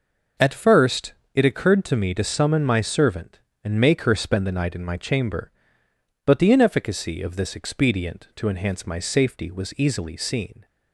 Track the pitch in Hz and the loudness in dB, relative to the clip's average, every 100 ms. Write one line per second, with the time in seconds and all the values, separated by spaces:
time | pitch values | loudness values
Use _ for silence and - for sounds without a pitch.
0 | _ _ _ _ 135 - 226 196 123 - | _ _ _ _ 0 2 4 6 6 0
1 | - _ _ - 131 - 185 202 - 123 | -10 _ _ 0 2 2 2 2 2 -2
2 | 92 92 104 - 147 156 139 113 107 - | 0 -2 -4 0 0 2 2 0 0 2
3 | 139 90 - _ _ _ 107 107 131 165 | 0 0 -14 _ _ _ -4 2 4 4
4 | - 110 - 107 95 90 87 90 87 87 | 2 0 0 -2 -2 -4 -4 -6 -8 -8
5 | - 139 120 123 - _ _ _ _ _ | -4 -4 -2 -6 -10 _ _ _ _ _
6 | _ _ - 139 185 262 233 135 - 98 | _ _ 2 4 6 6 4 2 -4 -8
7 | - 82 87 90 92 - - - 107 95 | -8 -8 -8 -6 -6 -8 -14 -2 0 0
8 | 87 - - - 107 92 101 92 - 85 | -6 -10 -20 -6 -6 -4 -4 -6 -8 -8
9 | - 139 131 - 80 95 98 - 143 110 | -2 0 0 -4 -10 -8 -10 -4 -4 -2
10 | 82 - - 123 90 - _ _ _ | -8 -10 -6 -6 -8 -16 _ _ _